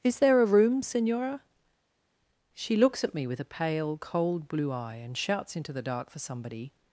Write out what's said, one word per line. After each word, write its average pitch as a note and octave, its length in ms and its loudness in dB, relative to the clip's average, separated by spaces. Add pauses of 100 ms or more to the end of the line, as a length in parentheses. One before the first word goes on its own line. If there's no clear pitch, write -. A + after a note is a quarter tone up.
"Is B3 180 0
there C4+ 200 6
a A#3 60 8
room, A3 360 6
Signora?" B3 600 -2 (1120)
She - 220 -2
looks C4 260 4
at - 120 -4
me C#3+ 120 -4
with B2 140 -6
a C#3+ 60 -6
pale, D#3 500 -4
cold E3+ 500 -2
blue D3+ 240 -2
eye, A#2 260 -6
and A#2+ 200 -10
shouts - 400 -4
into D#3 160 -8
the C3+ 100 -6
dark B2 280 -6
for - 80 -16
somebody. A#2+ 560 -10 (180)